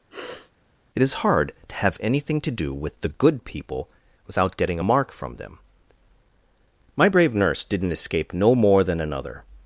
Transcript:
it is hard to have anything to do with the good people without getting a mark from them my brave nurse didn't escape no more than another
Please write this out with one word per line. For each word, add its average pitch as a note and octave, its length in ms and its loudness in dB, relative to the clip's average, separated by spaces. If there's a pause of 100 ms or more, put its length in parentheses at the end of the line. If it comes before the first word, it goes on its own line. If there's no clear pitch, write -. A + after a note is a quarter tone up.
(960)
it A2+ 60 0
is C3+ 140 4
hard F#2 380 0 (160)
to - 80 -16
have F#2+ 240 0
anything C#3+ 400 -2
to D3 100 -4
do D2+ 220 -4
with C#2+ 280 -8
the E2 80 -4
good C3+ 360 0
people - 440 -10 (380)
without F#2 300 0
getting E2+ 240 -2
a F2+ 40 -2
mark B2 280 0
from B1 260 -12
them G1+ 220 -16 (1400)
my F3 120 4
brave E3+ 280 4
nurse F#2+ 300 2
didn't F#2 260 -2
escape - 420 -4
no G#2 220 4
more G2+ 280 6
than F2 180 -2
another C#2 420 -8 (240)